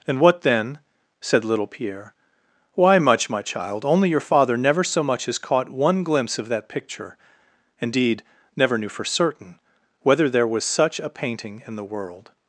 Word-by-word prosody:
"And 140 Hz, -3 st, -2 dB
what 175 Hz, +2 st, +6 dB
then?" 120 Hz, 0 st, 0 dB, 0.4 s
said 110 Hz, -, +1 dB
little 110 Hz, -2 st, -1 dB
Pierre. 100 Hz, +1 st, -10 dB, 0.6 s
"Why 185 Hz, +1 st, +6 dB
much, 125 Hz, -8 st, +3 dB
my 105 Hz, -, -3 dB
child; 100 Hz, +3 st, -7 dB
only 175 Hz, +6 st, +3 dB
your 155 Hz, -3 st, +2 dB
father 135 Hz, -6 st, +3 dB
never 145 Hz, +8 st, +2 dB
so 175 Hz, -3 st, 0 dB
much 130 Hz, -4 st, -2 dB
as 120 Hz, -, -2 dB
caught 130 Hz, -4 st, -1 dB
one 160 Hz, +8 st, +1 dB
glimpse 145 Hz, -8 st, -1 dB
of -, -, -7 dB
that 110 Hz, -3 st, -4 dB
picture; -, -, -10 dB, 0.6 s
indeed, 120 Hz, -1 st, -1 dB, 0.3 s
never 130 Hz, -4 st, +2 dB
knew 105 Hz, -2 st, -6 dB
for -, -, -9 dB
certain, 125 Hz, -, -2 dB, 0.5 s
whether 140 Hz, +2 st, +4 dB
there 120 Hz, -2 st, +2 dB
was 110 Hz, -1 st, -2 dB
such 155 Hz, 0 st, +1 dB
a 150 Hz, -, -7 dB
painting 110 Hz, -2 st, -8 dB
in 110 Hz, -, -11 dB
the 105 Hz, -, -9 dB
world. 95 Hz, -3 st, -11 dB
125 Hz, 180 wpm, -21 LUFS, 110-150 Hz, 0.6 s, what